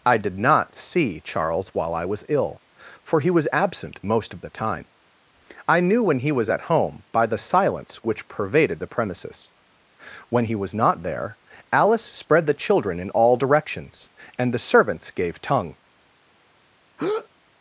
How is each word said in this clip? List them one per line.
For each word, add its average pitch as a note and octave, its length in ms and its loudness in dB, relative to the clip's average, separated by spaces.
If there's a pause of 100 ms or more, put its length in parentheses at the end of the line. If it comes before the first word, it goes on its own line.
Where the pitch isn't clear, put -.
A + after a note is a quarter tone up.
I B2 140 4
did G2 220 -4
not B2 360 2
see A2 460 -2
Charles E2 540 -4
while E2+ 180 -2
I E2+ 120 -4
was G#2 220 -6
ill, A2+ 360 -2 (400)
for - 160 0
he D3 100 2
was E3 240 2
absent D#3+ 480 -2
most G#2+ 320 0
of F2+ 80 -16
the D#2+ 80 -14
time. G#2 380 -6 (800)
I E3+ 140 4
knew G#3+ 240 2
when D3 140 2
he C3 120 -2
was A#2 180 0
at - 220 -2
home F2+ 400 0
by A#2 160 2
the G#2+ 100 -2
silence D3 600 0
which - 320 -4
pervaded G#2 500 0
the F2+ 80 -6
premises. - 640 -6 (760)
When A#2+ 160 2
he A2+ 120 -2
was G2 200 -4
not C#3+ 260 2
there, D#2+ 380 -8 (340)
Alice G3 320 4
spread - 400 2
the D3 80 2
children G#2+ 460 0
in F#2 100 -8
all A#2 300 4
directions, C3 760 -2 (260)
and B2 160 0
the A#2+ 60 -2
servants B2 520 2
gave F2 280 -4
tongue. G2 380 -2 (1800)